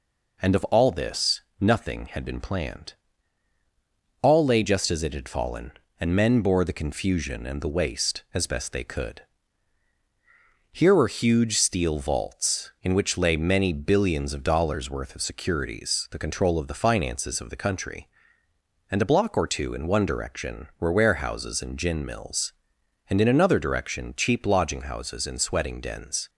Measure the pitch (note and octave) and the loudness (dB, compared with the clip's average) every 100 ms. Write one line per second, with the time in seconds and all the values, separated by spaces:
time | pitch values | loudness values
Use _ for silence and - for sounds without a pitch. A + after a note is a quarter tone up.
0 | _ _ _ _ F#2+ F#2+ - G#2+ C3 D#2+ | _ _ _ _ 2 2 4 4 4 2
1 | A#1 - - - _ _ G2+ A2+ - A1+ | -6 -2 -2 -2 _ _ 2 2 0 -8
2 | A#1 - C2 B1+ - F#2+ C2+ G1+ - - | -8 -8 -8 -8 -6 -4 -4 -8 -18 -20
3 | _ _ _ _ _ _ _ _ _ _ | _ _ _ _ _ _ _ _ _ _
4 | _ _ B2+ D#3+ D3 A#2 G2 F#2+ - E2 | _ _ 4 6 6 4 4 0 2 -2
5 | D#2 C#2+ C2 C2+ A#1+ A#1+ B1 - _ _ | -2 -4 -6 -6 -6 -6 -12 -18 _ _
6 | E2+ F#2 A2 B2 G2 F#2 F2 - D2+ - | 0 4 4 4 4 2 2 -2 -6 -2
7 | F#2+ F2 C#2 A1+ A#1+ C#2+ D#2 D#2+ D2+ - | 0 0 -2 -8 -8 -6 -2 -2 -2 -2
8 | - - _ F#2 - B1+ - B1+ B1 - | -4 -4 _ -6 -4 -6 -6 -8 -6 -6
9 | A1+ - - _ _ _ _ _ _ _ | -6 -10 -20 _ _ _ _ _ _ _
10 | _ _ _ _ _ _ _ - E3 G3 | _ _ _ _ _ _ _ 2 6 6
11 | A2 - A#2 A#2 A2+ G#2+ - F#2 E2 D2+ | 4 2 4 4 4 2 2 2 0 0
12 | C#2 C2+ G1+ - - - - _ F#2 F#2 | 0 -2 -2 -4 -4 -4 -8 _ 0 0
13 | - - F2 D#2+ E2+ F#2+ G2 D2 D2 G2+ | 0 0 2 2 2 2 2 0 2 4
14 | G2 D2+ C#2 C#2+ C#2 D#2+ E2 D2+ C2 C#2 | 4 0 -2 -4 0 2 2 -2 -6 -8
15 | C2+ - - - - D#2 B1 A1+ - - | -8 -8 -8 -6 -2 -2 -4 -8 -4 -4
16 | - - D#2 - F#2 E2 C#2 - A2+ A2+ | -4 -6 -6 0 2 2 -4 0 2 2
17 | C2+ - - - - - G2+ F#2+ - D#2+ | 0 -4 -6 -6 -8 -6 -4 -4 -8 -12
18 | - _ _ _ _ _ _ _ _ G2 | -16 _ _ _ _ _ _ _ _ -2
19 | F#2 D#3+ A3 - E2 - C2 A#1+ D#2+ G#2+ | 4 4 4 0 -2 -2 -4 -4 0 2
20 | G2 B1 A1 - B1+ A1+ - _ E2+ F#2 | 2 -2 -6 -8 -10 -10 -16 _ 0 4
21 | A2 D#2 B1+ A1+ A#1 A1 B1 C2+ E2+ D#2+ | 4 2 -4 -6 -6 -6 -6 -4 -2 -2
22 | C2 A1 - - - _ _ _ _ _ | -4 -10 -8 -6 -6 _ _ _ _ _
23 | _ G2 A2 C3+ F#3 A2+ D2 B1+ - - | _ 4 4 6 4 2 2 -4 -4 -10
24 | A#1+ B1+ - A#2+ G2+ F#2+ D#2+ C2 C#2 A#1 | -8 -4 0 0 2 2 2 -4 -8 -8
25 | - - - B1 - F2 D2 B1 A#1+ G#1+ | -8 -8 -8 -4 -2 0 -2 -6 -8 -10
26 | - - - | -6 -8 -6